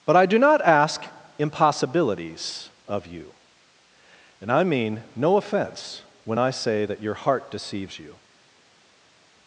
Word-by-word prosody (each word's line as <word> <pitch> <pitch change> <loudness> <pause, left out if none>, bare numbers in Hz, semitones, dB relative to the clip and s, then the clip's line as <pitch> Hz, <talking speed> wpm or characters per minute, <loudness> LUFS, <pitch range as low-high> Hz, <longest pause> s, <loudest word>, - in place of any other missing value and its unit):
But 150 - +4
I 185 +1 +9
do 220 +4 +3
not 295 +3 +6
ask 150 -2 +4 0.3
impossibilities 150 - -1 0.2
of 100 -4 -6
you 85 -1 -17 1.1
and 105 +5 -6
I 130 - +4
mean 115 -10 -1
no 175 +7 +3
offense 200 - -5 0.2
when 115 +2 -3
I 125 +2 +2
say 120 -5 -2
that 105 +1 -7
your 105 -1 -5
heart - - -2
deceives 95 -3 -9
you. - - -20
130 Hz, 135 wpm, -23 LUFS, 105-160 Hz, 1.1 s, I